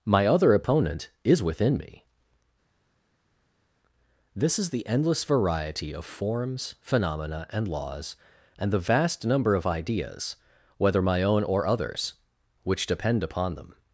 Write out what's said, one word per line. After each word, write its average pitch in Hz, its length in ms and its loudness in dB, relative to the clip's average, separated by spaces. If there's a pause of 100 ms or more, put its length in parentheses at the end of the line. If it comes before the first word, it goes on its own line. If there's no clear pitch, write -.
My 101 200 4
other 147 280 6
opponent 101 560 0 (140)
is 139 200 4
within 101 340 0
me. - 280 -12 (2250)
This 151 240 0
is 185 120 -2
the 120 160 -4
endless 151 380 0
variety 80 680 0
of 73 120 -10
forms, 120 760 -6
phenomena 78 720 -2
and 107 180 -2
laws, 71 460 -8 (440)
and 101 120 -2
the 101 80 2
vast 123 460 0
number 120 300 2
of 87 100 -2
ideas, 82 720 -4 (400)
whether 98 240 4
my 92 220 2
own 104 200 4
or 90 240 0
others', - 480 -4 (480)
which 92 240 -2
depend 104 360 0
upon 90 320 -4
them. - 200 -16 (200)